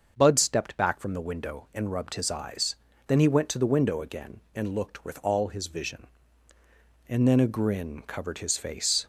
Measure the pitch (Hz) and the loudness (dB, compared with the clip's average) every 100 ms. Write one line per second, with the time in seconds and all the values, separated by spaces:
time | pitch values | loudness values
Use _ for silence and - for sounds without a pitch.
0 | _ - 143 143 - 113 - - 95 - | _ 4 6 6 2 0 -2 -2 0 0
1 | 98 92 85 87 76 73 - 107 104 92 | -4 -4 -4 -6 -8 -10 -12 -6 -4 -4
2 | - - 87 78 69 - - - _ _ | -6 -6 -4 -4 -8 -6 -6 -6 _ _
3 | - 139 151 143 147 131 123 143 123 80 | 2 6 6 4 0 0 2 4 2 0
4 | 78 82 71 - _ 110 104 101 95 - | -6 -10 -12 -16 _ -6 -4 -2 -4 -8
5 | 87 - 101 101 104 101 87 82 76 - | -12 -6 -2 0 0 -6 -8 -8 -8 -10
6 | - _ _ _ _ _ _ _ _ _ | -20 _ _ _ _ _ _ _ _ _
7 | - 120 123 127 123 110 107 98 82 76 | -6 2 4 6 4 2 0 0 -4 -10
8 | - - 85 82 - - 82 76 - - | -10 -8 -8 -8 -4 -4 -4 -6 -2 0